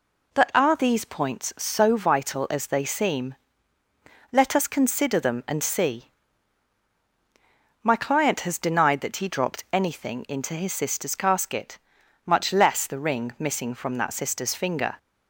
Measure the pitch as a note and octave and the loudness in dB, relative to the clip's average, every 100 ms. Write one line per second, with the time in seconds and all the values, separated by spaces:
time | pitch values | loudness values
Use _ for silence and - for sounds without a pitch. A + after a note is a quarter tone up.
0 | _ _ _ - - - C#4+ D#4+ B3 A#3 | _ _ _ 0 4 4 4 4 2 2
1 | - - C3+ A#2 - - - - G#3+ A#3 | -2 -4 -4 -2 -8 -8 -6 4 4 4
2 | F3 C#3+ - C3+ C3+ C#3+ - C#3 C#3 - | 2 2 0 -4 -4 -4 -2 -2 -2 -2
3 | G#3 C#3 B2+ C3+ _ _ _ _ _ _ | -2 -2 -6 -10 _ _ _ _ _ _
4 | - - _ B3+ C4+ C#4+ - - C4 - | -20 -20 _ 2 4 2 0 2 2 2
5 | C#4+ F3+ C3 A#2+ - D#3 - - E3 A#2 | 2 2 2 -2 -4 -4 -2 0 0 -2
6 | - _ _ _ _ _ _ _ _ _ | -12 _ _ _ _ _ _ _ _ _
7 | _ _ _ _ _ _ _ _ A3+ A#3 | _ _ _ _ _ _ _ _ 0 0
8 | - C#4+ D4 - F3 E3 E3+ E3 D3+ C#3+ | 2 2 2 0 -4 -4 0 4 4 2
9 | - - F#3+ - B2+ - - F#3+ F#3 - | -4 -6 -4 0 -2 -2 -4 -2 0 -4
10 | - A#2+ - C#3 C3 E3 F#3 - C#3+ - | -10 -10 -8 -8 -6 -6 -6 -4 -4 -4
11 | - - F#3+ F#3+ - A2+ - - _ _ | -6 -2 0 0 -2 -8 -8 -20 _ _
12 | _ _ - F3 - F#3+ F3+ - - C3+ | _ _ 2 2 4 4 4 4 -6 -4
13 | D#3 B2+ A#2+ - D3+ - A#2+ B2 C3 B2+ | -2 -2 -4 -4 -4 -2 -6 -6 -6 -2
14 | G#2+ - C#3+ - B2+ - F3+ D#3+ A#2 - | -4 -4 -6 -4 -4 -2 -2 0 -2 -4
15 | _ _ | _ _